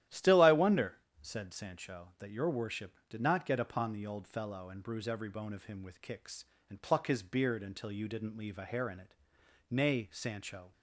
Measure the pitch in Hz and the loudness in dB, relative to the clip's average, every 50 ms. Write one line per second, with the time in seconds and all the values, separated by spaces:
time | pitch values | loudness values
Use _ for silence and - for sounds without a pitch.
0 | _ _ - - - 190 190 180 165 160 156 151 180 208 208 156 107 92 - _ | _ _ -14 2 6 8 10 12 12 10 10 10 8 6 6 4 2 -2 -4 _
1 | _ _ _ - - - - 113 101 92 - - 107 95 90 87 - - 95 87 | _ _ _ -18 -16 -10 -8 -8 -8 -8 -10 -12 -10 -10 -10 -12 -12 -12 -12 -12
2 | 87 90 90 _ 107 101 104 113 147 175 147 120 117 107 - - 104 95 _ _ | -12 -16 -16 _ -14 -10 -6 -4 -2 -2 -2 -2 -4 -4 -6 -8 -10 -12 _ _
3 | _ _ - 113 117 147 180 180 160 - 135 120 117 - - 120 117 113 107 104 | _ _ -8 0 2 2 2 2 2 0 0 0 0 -2 -2 -2 -2 -2 -4 -6
4 | 104 104 104 104 92 - - 113 110 104 98 95 92 92 95 98 98 117 113 113 | -6 -6 -8 -8 -10 -8 -8 -8 -6 -6 -8 -10 -10 -10 -12 -12 -8 -8 -8 -6
5 | 101 117 117 107 110 107 101 107 107 107 101 98 - - 107 98 95 92 90 _ | -4 -4 -4 -4 -6 -8 -8 -8 -8 -6 -8 -10 -10 -12 -12 -12 -12 -14 -14 _
6 | - - 117 - _ - - - - _ _ _ _ _ 101 - - - 165 156 | -12 -12 -12 -12 _ -16 -16 -16 -16 _ _ _ _ _ -16 -16 0 0 0 2
7 | - - 139 117 98 90 - 127 135 127 117 107 98 98 98 - - 107 101 101 | 2 0 0 0 -2 -2 0 2 2 2 0 -2 -6 -10 -10 -8 -8 -8 -6 -6
8 | 107 104 113 110 107 110 110 113 107 104 98 101 95 - 113 120 127 113 90 95 | -6 -6 -6 -6 -6 -6 -6 -8 -8 -8 -8 -10 -10 -6 -4 -4 -4 -4 -8 -12
9 | 92 _ _ _ _ _ _ _ _ _ _ _ _ _ 120 127 143 147 139 123 | -16 _ _ _ _ _ _ _ _ _ _ _ _ _ 0 2 2 2 0 -2
10 | 107 - - - - 123 107 101 - - - 92 90 92 _ _ | -4 -8 -12 -8 -8 -8 -8 -8 -10 -12 -12 -14 -16 -18 _ _